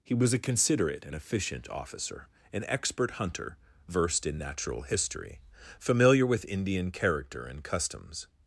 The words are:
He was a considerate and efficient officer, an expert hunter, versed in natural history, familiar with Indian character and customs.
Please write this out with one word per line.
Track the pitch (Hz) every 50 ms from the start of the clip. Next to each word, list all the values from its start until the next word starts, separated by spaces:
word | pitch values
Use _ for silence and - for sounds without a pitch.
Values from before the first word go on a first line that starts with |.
| _
He | - 123
was | 120 123 120 123
a | 123
considerate | - - 123 - - - 156 123 87 76 69 71 -
and | 71 69
efficient | 80 - - 120 107 - - 71 62 60 -
officer, | - - - - - - - - - - - _ _ _ _ _ -
an | 101 120
expert | - 131 135 - - - - 127 117
hunter, | - - 110 87 80 - - - - _ _ _ _ _ _
versed | - 87 90 85 82 - - -
in | 78 73
natural | 76 73 69 71 - - - 60 58 73
history, | - - - - - - 50 50 - - - - - - - - - - -
familiar | - - 123 120 123 127 135 135 127
with | 123 123 107 -
Indian | - 98 95 98 95 95 92 90 90
character | 87 - - 95 80 71 62 - - 62 60
and | 64 65 73 -
customs. | - - 87 - - - 50 50 - 78 - - _ _ _ _